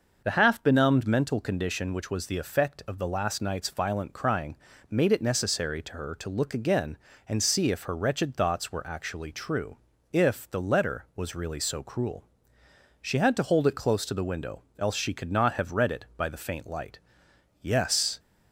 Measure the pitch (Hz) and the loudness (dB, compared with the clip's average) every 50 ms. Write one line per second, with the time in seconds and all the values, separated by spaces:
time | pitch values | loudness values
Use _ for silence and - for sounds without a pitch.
0 | _ _ _ _ _ 104 - 175 208 233 226 - _ 143 131 131 135 135 135 131 | _ _ _ _ _ -2 4 6 6 6 4 4 _ 6 6 8 6 6 6 4
1 | 117 110 110 127 143 - 139 107 - - 95 90 92 90 - - 92 92 92 92 | 4 4 4 4 2 2 -2 -2 -2 -2 -2 -2 -2 -2 -2 -2 -4 -2 -2 -4
2 | - - 101 92 - - 95 90 82 - - 139 147 143 _ - - - 98 95 | -4 -2 -4 -4 -2 -2 -4 -4 -4 0 0 0 0 0 _ -12 -10 -10 -6 -4
3 | 95 87 92 95 101 107 - - 101 98 95 95 - - - - 92 98 104 101 | -2 -2 -2 -2 -2 -2 -2 -2 -2 -2 -2 -2 -4 -4 -2 0 0 0 0 -2
4 | 95 - _ - - 127 113 90 78 76 - _ _ - - - - _ 104 113 | -2 -6 _ -2 0 0 0 0 -2 -6 -10 _ _ -20 -20 -20 -12 _ 0 2
5 | 156 202 220 - 110 117 123 - - 101 - - 87 76 76 80 - - - 82 | 4 4 4 4 2 0 2 2 0 0 -2 -2 -2 -2 -4 -6 -8 -10 -10 -10
6 | 73 71 82 - - 98 95 110 147 139 - 120 110 151 190 156 85 76 76 _ | -8 -8 -8 -8 -8 -6 -2 -2 -2 -2 -4 -4 0 2 2 2 0 -4 -8 _
7 | _ - - - _ - 110 110 104 - - 196 185 123 90 - - - 87 82 | _ -20 -20 -20 _ -2 -2 0 2 2 2 2 2 2 2 0 -2 -6 -4 0
8 | 95 127 139 - 170 143 127 - 95 87 85 - - - - 85 - - 82 - | 0 -2 0 0 -2 -2 0 0 2 2 2 -2 -4 -6 -6 -8 -6 -6 -10 -8
9 | - - - 80 80 78 - - - - 160 117 - 50 - _ _ _ _ _ | -8 -10 -8 -8 -10 -10 -10 -10 -6 -4 -4 -4 -4 -6 -12 _ _ _ _ _
10 | _ _ - 165 180 135 113 - - _ - 92 90 95 131 190 196 90 64 57 | _ _ 2 4 4 4 2 0 -10 _ -4 -4 0 2 2 2 2 0 -4 -6
11 | - _ _ - 90 85 - 85 87 82 78 73 - - - 76 69 - - 123 | -10 _ _ -6 -6 -4 -4 -6 -4 -4 -4 -4 -4 -4 -4 -6 -8 -6 -4 -4
12 | 123 107 - - _ _ _ _ _ _ _ _ _ _ _ _ _ _ _ _ | -2 -2 -4 -8 _ _ _ _ _ _ _ _ _ _ _ _ _ _ _ _
13 | - - - 131 190 262 254 - 156 - 175 160 139 143 139 - - 123 110 101 | -6 -2 0 2 4 2 2 2 2 2 2 4 4 4 2 2 2 2 2 2
14 | - - 107 92 92 90 90 80 71 60 50 - _ _ _ - 101 104 - - | 0 -4 -4 -2 -2 -2 -2 -4 -4 -8 -10 -10 _ _ _ -2 -2 0 0 0
15 | - - 95 - - 85 95 110 117 120 - - 92 82 85 101 123 101 78 62 | -4 -4 -4 -6 -4 0 2 4 4 4 2 0 -4 0 2 2 2 2 0 -6
16 | - - - - 85 80 80 - - - 87 76 - - 82 80 65 - - - | -10 -18 -6 -4 -4 -4 -4 -6 -8 -6 -6 -6 -8 -8 -8 -8 -8 -10 -16 -20
17 | _ _ _ _ _ _ _ _ _ _ _ _ - 82 110 127 98 - - - | _ _ _ _ _ _ _ _ _ _ _ _ -4 0 0 0 2 0 0 0
18 | - - - - _ _ _ _ _ _ | 0 -2 -4 -8 _ _ _ _ _ _